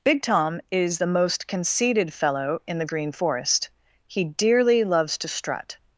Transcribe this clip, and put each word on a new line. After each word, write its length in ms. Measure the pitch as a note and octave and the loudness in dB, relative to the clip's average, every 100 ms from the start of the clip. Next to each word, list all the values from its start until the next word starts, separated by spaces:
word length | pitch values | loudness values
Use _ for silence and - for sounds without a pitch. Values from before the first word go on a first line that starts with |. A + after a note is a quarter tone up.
Big 200 | C4+ D4 | 4 2
Tom 360 | - F#3+ D#3 E3+ _ | 2 2 2 -4 _
is 280 | F#3 F3 E3+ | -2 0 0
the 100 | F3 | 0
most 380 | F3+ F3+ - | 2 0 -2
conceited 680 | - F#3+ F3 - A#3+ A3 E3+ | -6 -4 -2 0 2 2 0
fellow 480 | - D3+ C#3 C3+ D#3+ | 0 0 0 -2 -4
in 140 | - E3 | -4 -6
the 60 | |
Green 260 | D#3+ D#3+ D3+ | -4 -4 -4
Forest. 580 | - E3+ B2 C3+ - - _ _ _ _ | -2 -2 0 -2 -2 -4 _ _ _ _
He 160 | G3+ | -4
dearly 640 | E3 D3+ G#3+ B3 A#3+ A#3 | -4 0 2 4 4 4
loves 320 | G#3 E3+ D#3 - | 4 2 0 -4
to 100 | D#3+ | -6
strut. 480 | - - C3 - - _ | -6 -6 -6 -8 -20 _